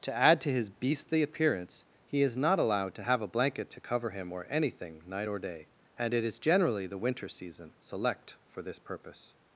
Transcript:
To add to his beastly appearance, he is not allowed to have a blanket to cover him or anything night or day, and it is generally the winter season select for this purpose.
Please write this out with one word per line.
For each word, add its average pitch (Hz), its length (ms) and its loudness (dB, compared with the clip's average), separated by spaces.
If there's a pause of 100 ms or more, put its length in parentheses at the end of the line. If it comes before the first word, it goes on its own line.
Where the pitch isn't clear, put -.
To 131 120 -4
add 139 280 6
to 147 100 0
his 120 180 2
beastly 147 520 0
appearance, 143 640 0 (200)
he 143 160 0
is 131 140 2
not 160 240 4
allowed 101 360 2
to - 80 -10
have 117 200 2
a 104 60 -2
blanket 117 440 0
to - 100 -16
cover 120 300 -2
him 92 200 -6
or 87 180 -8
anything 92 560 -4
night 98 240 -4
or 104 120 -4
day, 85 280 -8 (300)
and 120 160 -2
it 120 100 2
is 113 160 -4
generally 147 480 2
the 95 100 -8
winter 110 300 -4
season 85 520 -12
select - 580 -4 (100)
for - 140 -10
this 85 180 -8
purpose. - 540 -12 (220)